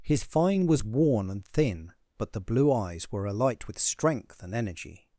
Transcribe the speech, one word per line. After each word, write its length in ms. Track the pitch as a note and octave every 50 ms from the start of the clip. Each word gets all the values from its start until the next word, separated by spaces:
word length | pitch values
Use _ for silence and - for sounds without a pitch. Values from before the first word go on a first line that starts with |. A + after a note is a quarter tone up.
| -
His 200 | - D3+ C3+ -
fine 420 | - - D#3+ E3 F#3 G3 F#3+ F3+
was 180 | E3 D#3+ C#3+ G#2+
worn 460 | G#2+ A2 C3+ E3 D3+ B2+ G#2 G2 F#2+
and 160 | G2 G2+ -
thin, 480 | - - D3+ D#3 B2+ F2+ E2 E2 E2+ _ _ _ _ _
but 160 | - A2+ - -
the 80 | A2
blue 300 | F#2 - A2+ B2 C#3+ D3
eyes 400 | C3+ A#2 G2 F2 E2+ C#3 - -
were 160 | - G2+ G2
alight 420 | G2+ G2 G#2+ B2+ C3+ A#2 - -
with 100 | - -
strength 640 | - - - - - - D#3+ D#3 A#2 - _ - -
and 120 | - F2+ G#2
energy. 520 | A#2+ A#2 G2 E2 - - E2 E2 - _ _ _